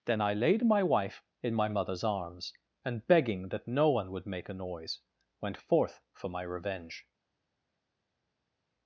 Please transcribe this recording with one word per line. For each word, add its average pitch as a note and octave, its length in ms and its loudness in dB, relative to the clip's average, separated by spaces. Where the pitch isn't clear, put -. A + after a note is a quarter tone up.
Then A2 140 2
I G#2 140 2
laid D#3+ 320 2
my G#3+ 160 4
wife A#2 400 2
in A#2 100 0
my A2 140 2
mother's F#2+ 360 -2
arms, F2+ 500 -4
and A#2+ 220 -6
begging A2+ 440 4
that - 180 -6
no C#3+ 240 4
one G2 200 0
would F#2 140 -6
make F#2 240 -6
a G2+ 40 -8
noise, F#2 480 -8
went G2+ 180 -4
forth - 440 0
for - 160 -10
my F2+ 140 -6
revenge. F2+ 680 -8